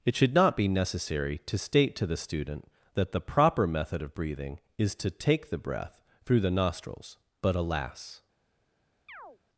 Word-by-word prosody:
It 120 - +1
should 135 -2 +4
not 185 +1 +6
be 105 -3 +3
necessary 90 -6 -1
to - - -3
state 145 -2 +3
to 105 - -1
the 85 -1 -3
student 75 -5 -6 0.3
that - - -1
the - - -1
proper 145 -7 +4
method 80 0 -3
of 75 -1 -10
breathing 70 -4 -7 0.2
is 105 -2 0
to 100 - -3
take 150 +7 0
the - - -3
breath - - -8 0.2
through 120 -2 +4
the 95 -3 +1
nostrils, 90 -1 -3 0.2
but 95 -1 +2
alas! 80 -7 -5
90 Hz, 165 wpm, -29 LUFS, 75-115 Hz, 0.3 s, not